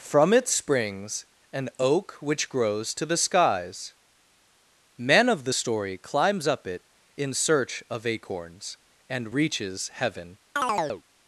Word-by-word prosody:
From 150 Hz, +7 st, +5 dB
it 250 Hz, +1 st, +6 dB
springs 105 Hz, -, 0 dB, 0.3 s
an 135 Hz, -3 st, -5 dB
oak 140 Hz, +10 st, +1 dB
which 150 Hz, 0 st, -1 dB
grows 110 Hz, -3 st, -1 dB
to 160 Hz, -, -3 dB
the 170 Hz, +2 st, 0 dB
skies. 165 Hz, -, +2 dB, 1.0 s
man 145 Hz, -, +6 dB
of 215 Hz, -, +1 dB
the 130 Hz, +1 st, -1 dB
story 105 Hz, -7 st, -1 dB
climbs 155 Hz, +3 st, 0 dB
up 130 Hz, -10 st, -1 dB
it 90 Hz, -, -9 dB, 0.3 s
in 140 Hz, -2 st, -4 dB
search 155 Hz, +5 st, +2 dB
of 120 Hz, 0 st, -8 dB
acorns, 95 Hz, -5 st, -6 dB, 0.3 s
and 125 Hz, -3 st, -6 dB
reaches 115 Hz, -10 st, -2 dB
heaven. 90 Hz, +3 st, -6 dB
130 Hz, 130 wpm, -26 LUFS, 105-150 Hz, 1.0 s, it